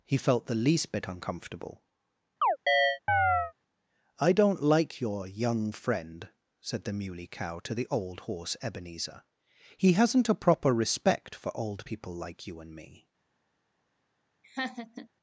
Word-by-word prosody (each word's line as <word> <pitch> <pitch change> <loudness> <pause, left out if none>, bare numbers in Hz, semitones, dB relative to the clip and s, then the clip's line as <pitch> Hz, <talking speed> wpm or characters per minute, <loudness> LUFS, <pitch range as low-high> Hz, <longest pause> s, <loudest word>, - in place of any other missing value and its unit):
He 135 - 0
felt 125 -3 +1
the 120 - -2
least 145 +8 +2
bit 105 - -4
uncomfortable. 90 -1 -10 2.4
"I 180 - +5
don't 200 -6 +4
like 155 -1 +3
your 100 -5 -4
young 110 +1 -2
friend," 85 -9 -5 0.3
said - - -6
the 105 - -5
Muley 95 -4 -7
Cow 85 -1 -8
to 115 - -6
the 125 +2 -3
old 90 -3 -4
horse 85 -1 -5
Ebenezer. 85 -2 -7 0.5
"He 185 -1 +6
hasn't 235 +4 +4
a 215 - +5
proper 160 -6 +4
respect 115 -2 +1
for - - -7
old 105 -4 -6
people 105 -5 -10
like 85 0 -11
you 80 - -11
and 80 0 -16
me." 80 -1 -19
110 Hz, 130 wpm, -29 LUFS, 90-140 Hz, 2.4 s, He